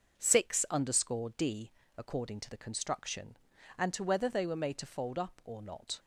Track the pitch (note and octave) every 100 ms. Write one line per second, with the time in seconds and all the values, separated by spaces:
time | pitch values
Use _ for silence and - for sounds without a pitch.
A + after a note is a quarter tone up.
0 | _ _ - A3+ - - - D3 C3 -
1 | - A#2+ A#2 - D3+ G#2+ A2+ _ _ -
2 | - C3+ A#2 G#2 - G#2+ - A2 - -
3 | - - G#2 - _ - - - F#3 F3+
4 | F#3+ F#3+ B3 A#3 F3 D#3+ D3 C#3 C#3+ -
5 | B2 B2+ F3+ - - A2+ G#2 E2+ - -